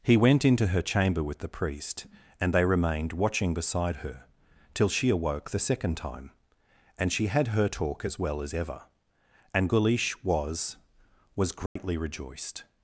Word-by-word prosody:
He 120 -2 +7
went 130 +5 +7
into 125 -5 +6
her 90 -2 +2
chamber 90 -1 +2
with 75 0 -7
the - - -10
priest, 75 +1 -5 0.3
and 90 -1 +1
they 90 0 +6
remained 80 -3 +1
watching 100 0 +1
beside 85 +1 -1
her - - -11 0.5
till 105 - +3
she 130 +7 +2
awoke 80 -9 -1
the - - -1
second 85 - 0
time, 70 -5 -10 0.7
and 90 -1 0
she 110 - +2
had 145 +3 +2
her 105 -2 +2
talk 75 -5 -4
as - - -4
well 75 0 -3
as 70 +1 -7
ever, 85 -1 -5 0.7
and 95 -2 +3
Guleesh 110 +2 +3
was 80 +2 -1 0.6
was - - +1
greatly 90 -2 -6
rejoiced. 75 -3 -8
85 Hz, 165 wpm, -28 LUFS, 80-105 Hz, 0.7 s, He